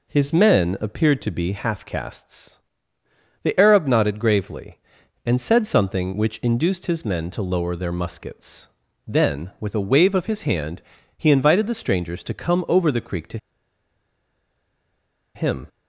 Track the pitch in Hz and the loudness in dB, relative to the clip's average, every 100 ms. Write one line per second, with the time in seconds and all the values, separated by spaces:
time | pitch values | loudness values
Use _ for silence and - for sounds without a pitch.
0 | _ 147 143 160 214 120 87 98 104 - | _ -2 2 4 6 4 2 -2 -6 0
1 | 156 139 - 85 85 101 120 104 - 82 | 2 2 -2 -2 -4 -2 -4 -6 -6 -8
2 | 57 - _ - - _ _ _ _ _ | -8 -14 _ -16 -16 _ _ _ _ _
3 | _ _ _ _ 160 - 208 208 147 117 | _ _ _ _ -2 4 6 6 4 2
4 | 104 104 113 104 - 73 - - _ _ | 2 0 2 2 0 -12 -12 -20 _ _
5 | _ _ - 123 - 233 214 123 98 95 | _ _ -2 0 4 2 4 0 2 -2
6 | 92 95 110 - 120 117 165 190 - 170 | -2 0 -2 0 0 2 0 -2 -4 -4
7 | 107 87 82 104 92 90 87 87 90 87 | -2 -2 -2 -4 -2 0 -2 -2 -4 -2
8 | 87 - - - - - - _ _ _ | -4 -6 -12 -14 -16 -16 -18 _ _ _
9 | - 127 139 71 87 _ 104 110 98 139 | -4 0 0 -2 -8 _ -4 -4 0 2
10 | 185 190 - 214 143 87 73 85 _ _ | 4 0 -2 -4 -2 -2 -4 -8 _ _
11 | _ _ 151 139 147 180 214 233 - 95 | _ _ 2 4 4 2 0 -4 0 -2
12 | 85 87 - - - 180 - 180 170 117 | -2 -8 -8 -6 -2 -2 2 2 2 -2
13 | - 90 - 110 _ _ _ _ _ _ | -4 -8 -6 -12 _ _ _ _ _ _
14 | _ _ _ _ _ _ _ _ _ _ | _ _ _ _ _ _ _ _ _ _
15 | _ _ _ - 160 69 69 _ | _ _ _ -4 -4 -4 -10 _